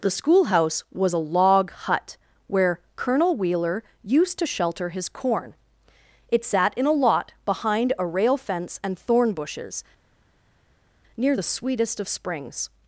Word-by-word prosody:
The 195 - +1
schoolhouse 190 - +3
was 190 -1 0
a 170 - +1
log 185 +4 +4
hut, - - -3 0.3
where 185 -3 +2 0.2
Colonel 320 +8 +2
Wheeler 175 +1 -1 0.2
used 335 - +2
to 340 - 0
shelter 175 - -2
his 180 0 -5
corn. 255 -4 -3 0.7
It 235 0 +1
sat 200 -6 +2
in 260 +3 0
a - - +5
lot 275 -6 +2
behind 215 +4 +1
a 180 - 0
rail 195 +9 +2
fence 190 -10 -6
and 190 -1 -4
thorn 235 +2 +2
bushes, 150 -4 -7 1.3
near 275 +4 +2
the 195 - -2
sweetest 230 +3 -2
of 205 -2 -5
springs. 160 -6 -5
195 Hz, 145 wpm, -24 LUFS, 180-250 Hz, 1.3 s, a